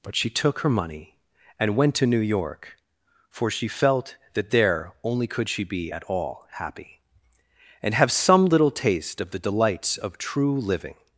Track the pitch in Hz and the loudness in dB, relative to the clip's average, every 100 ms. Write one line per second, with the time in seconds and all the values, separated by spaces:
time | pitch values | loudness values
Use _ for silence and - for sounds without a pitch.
0 | 101 - 117 - 151 - 156 110 82 78 | -6 -4 -2 0 0 0 0 0 -2 -10
1 | 80 _ _ _ _ - 110 107 147 139 | -16 _ _ _ _ -4 0 2 2 2
2 | 127 120 107 104 78 71 - - _ _ | 2 2 0 -2 -4 -10 -20 -20 _ _
3 | _ _ _ - 113 - 110 - 139 131 | _ _ _ -4 -4 -2 -6 0 2 2
4 | - - _ - 98 120 104 82 82 _ | -4 -20 _ -6 2 4 4 2 -4 _
5 | 117 123 120 - 113 - 92 92 82 80 | -4 -2 -2 -4 -4 -4 -6 -6 -6 -10
6 | - 92 76 57 _ - 85 - - _ | -6 -4 -4 -8 _ -10 -10 -10 -20 _
7 | _ _ _ _ _ _ _ _ 104 113 | _ _ _ _ _ _ _ _ -2 2
8 | 135 - - 185 190 160 147 - 117 87 | 2 4 6 6 6 6 4 2 0 0
9 | - - 90 92 104 104 110 90 - - | -4 -8 -8 -4 -4 2 0 0 -6 -6
10 | 101 - - 147 143 139 101 87 71 - | -8 -8 -6 -2 0 0 -2 -4 -4 -16
11 | _ | _